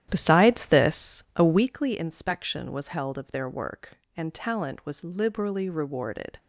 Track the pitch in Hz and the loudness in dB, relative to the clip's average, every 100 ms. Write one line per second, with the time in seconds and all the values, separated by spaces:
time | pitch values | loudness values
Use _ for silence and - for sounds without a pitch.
0 | _ 180 - 160 220 247 - 147 - - | _ -2 4 8 8 4 4 6 6 0
1 | - - _ - 170 170 254 - 277 226 | -6 -8 _ 4 6 6 2 -2 -4 -2
2 | 165 - - 175 - - 127 139 143 170 | -6 -6 -6 -6 -6 -8 -6 -8 -8 -6
3 | 135 135 135 135 131 127 90 - - _ | -6 -8 -8 -8 -6 -6 -8 -10 -20 _
4 | _ - 160 - 226 226 143 - - 139 | _ -10 -8 -8 -6 -4 -6 -8 -12 -12
5 | 170 180 220 214 202 196 190 160 143 131 | -10 -2 -2 -2 -4 -4 -4 -4 -4 -4
6 | 113 - - - | -6 -8 -12 -14